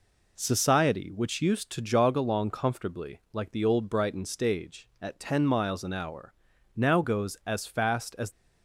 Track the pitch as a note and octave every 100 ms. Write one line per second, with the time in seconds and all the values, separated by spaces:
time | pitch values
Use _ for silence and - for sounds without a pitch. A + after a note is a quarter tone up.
0 | _ _ _ - - A#2+ - C#3 D#3 G2
1 | F#2 F#2+ A#2 - E3 G#3 - - A2 A#2
2 | B2 C3+ B2 G#2+ G#2 - C3 B2+ F#2+ F2
3 | D2 C#2 _ A2 G2+ A2 A2 A#2 G#2+ A2
4 | G#2 F#2+ F#2+ - A#2+ F#2 - - - _
5 | G2 - - C#3+ C#3+ B2 G2+ F#2+ F#2 F#2+
6 | E2+ D2+ - _ _ _ _ - B2+ E3+
7 | D3+ G#2 G2+ - - G#2+ - - A2+ A#2
8 | - - A#2 _ _ _